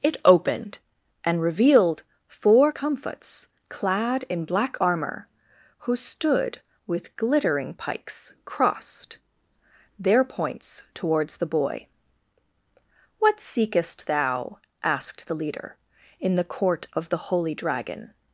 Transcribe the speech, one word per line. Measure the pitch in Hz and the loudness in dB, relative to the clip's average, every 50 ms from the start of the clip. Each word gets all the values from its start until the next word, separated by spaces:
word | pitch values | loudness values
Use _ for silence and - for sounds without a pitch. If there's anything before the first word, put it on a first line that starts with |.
| - | 0
It | 311 311 - _ | -2 -2 4 _
opened, | 180 185 170 - 147 123 - - 202 - - _ _ _ _ _ _ _ _ - | 6 6 8 4 -2 -6 -6 -8 -12 -14 -18 _ _ _ _ _ _ _ _ -2
and | 170 170 170 | -2 0 0
revealed | 165 170 160 170 233 285 294 240 185 170 156 - _ _ _ _ _ | 0 -2 2 4 4 8 8 8 6 6 0 -4 _ _ _ _ _
four | _ - - - 208 214 247 285 302 | _ -20 0 4 6 8 8 6 4
comfuts | 294 - 277 302 294 - - - - - - - - - - _ _ _ _ _ | 2 -2 -4 -4 -4 -4 -6 -10 -8 -4 -2 -2 0 -2 -4 _ _ _ _ _
clad | - - - 190 190 202 226 240 254 262 - _ | -8 -4 -2 -2 0 0 0 -2 -2 -4 -4 _
in | 180 170 160 | -6 -6 -4
black | 147 175 196 240 254 - - | -2 0 0 0 -2 -2 0
armor, | 190 180 175 165 147 - - - - _ _ _ _ _ _ _ _ _ _ _ | 0 0 2 0 -4 -6 -8 -10 -16 _ _ _ _ _ _ _ _ _ _ _
who | - - 247 | -4 -2 -2
stood | 240 - - - _ - 311 277 - - - - - _ _ _ _ _ | 0 0 -2 -2 _ 0 0 2 2 0 -2 -6 -12 _ _ _ _ _
with | - 170 190 - - _ | -6 -6 -6 -6 -10 _
glittering | - 226 240 285 302 277 180 147 143 131 143 | -4 -2 0 0 2 2 0 -2 -2 -4 -8
pikes | - - - - - - _ - - - - - - _ _ | -12 -10 -8 -8 -8 -8 _ -4 -4 -4 -4 -4 -8 _ _
crossed, | - - - 269 190 - - - - - - - - - _ _ _ _ _ _ _ _ _ _ _ _ _ _ _ _ - | -16 -2 0 0 0 0 -2 -6 -6 -6 -6 -8 -10 -14 _ _ _ _ _ _ _ _ _ _ _ _ _ _ _ _ -4
their | 185 190 208 254 | 0 2 2 2
points | 262 262 - - 160 135 - - - - - - - _ | 2 0 -4 -6 -4 -4 -4 -4 -2 -2 -2 -2 -6 _
towards | _ - - 165 160 156 156 156 - - | _ -6 -2 0 0 0 0 -2 -4 -4
the | 170 | -4
boy. | 147 - 156 139 - 62 - - _ _ _ _ _ _ _ _ _ _ _ _ _ _ _ _ _ _ _ _ _ _ _ _ _ _ _ | -2 0 -2 0 -2 -4 -8 -12 _ _ _ _ _ _ _ _ _ _ _ _ _ _ _ _ _ _ _ _ _ _ _ _ _ _ _
"What | 427 427 427 - | 2 2 2 2
seekest | - - - 240 220 220 - 175 165 - - - - | 0 0 2 0 0 2 2 2 2 2 0 -2 -4
thou," | - 151 147 143 131 127 123 123 - 202 _ _ _ _ _ | -2 -2 0 0 0 -2 -4 -6 -10 -14 _ _ _ _ _
asked | - 165 147 139 - - - - - - | -2 -2 0 0 0 -2 -2 -4 -8 -6
the | 165 | -6
leader, | 156 156 151 - - - - - _ _ _ _ _ _ _ _ _ | -6 -4 -6 -6 -8 -12 -14 -18 _ _ _ _ _ _ _ _ _
"in | - 190 185 | -2 0 2
the | 180 175 | 2 0
court | - - - 202 185 175 165 - _ - | -2 -4 -2 0 0 0 -2 -6 _ -6
of | 160 165 - | -6 -2 -2
the | - 165 - - | -4 -4 -2 -2
Holy | 190 175 170 160 151 | -2 -2 0 -2 -6
Dragon?" | - - 160 135 127 113 - 82 - - - _ _ _ _ | -4 -4 -4 -4 -4 -6 -8 -10 -12 -14 -18 _ _ _ _